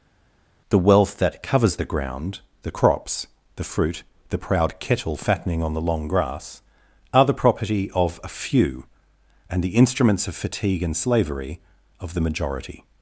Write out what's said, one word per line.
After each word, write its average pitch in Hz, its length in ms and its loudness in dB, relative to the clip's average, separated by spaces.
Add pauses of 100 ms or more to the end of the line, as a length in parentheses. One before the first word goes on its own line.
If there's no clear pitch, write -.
(680)
The 107 80 4
wealth 98 400 6
that - 240 -2
covers 117 340 2
the 85 100 -6
ground, 71 560 -6 (220)
the 82 80 -6
crops, - 560 0 (300)
the - 80 -6
fruit, - 400 -2 (260)
the 92 80 -4
proud 85 400 -2
kettle - 380 -2
fattening 82 480 -2
on 78 100 -2
the 80 80 -4
long 80 240 -2
grass, 76 560 -4 (500)
are 131 140 6
the 131 80 0
property 107 600 0
of 87 280 0
a 85 60 -12
few, 69 560 0 (640)
and 87 140 0
the 92 140 -2
instruments 120 500 4
of 87 80 -8
fatigue 95 480 -4
and 80 120 -2
slavery 78 680 -2 (400)
of 85 140 -10
the 90 60 -2
majority. 76 640 -4 (180)